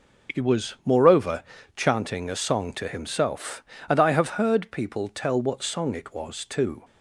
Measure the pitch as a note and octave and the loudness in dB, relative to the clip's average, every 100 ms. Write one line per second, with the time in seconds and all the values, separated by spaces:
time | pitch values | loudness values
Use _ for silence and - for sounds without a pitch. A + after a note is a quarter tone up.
0 | _ _ - - B2+ A#2 - - - B2+ | _ _ -10 -2 2 2 0 -6 2 8
1 | D3+ F3+ F2+ E2 - - - - - A2+ | 8 8 2 -8 -10 -20 -18 0 0 2
2 | G#2+ F2+ F2+ F#2+ - A#2 F2+ - F#2 F2 | -2 -6 -6 -6 -2 -2 -2 -8 -8 -8
3 | D#2 - C3 C#2 - - _ - - C#3+ | -8 -2 -2 -2 -12 -14 _ -20 -2 4
4 | D#3 D3 E3 - A3+ A3+ - - G#2 G#2+ | 4 4 0 0 0 0 -2 -8 -6 -6
5 | G#2 - C#3+ B2+ B2 B2+ - - D#3+ E2+ | -6 -6 -2 0 -2 -4 -6 -4 -4 -6
6 | - E2+ D#2+ - - - A2+ D2 - _ | -10 -12 -10 -12 -8 -4 -4 -4 -16 _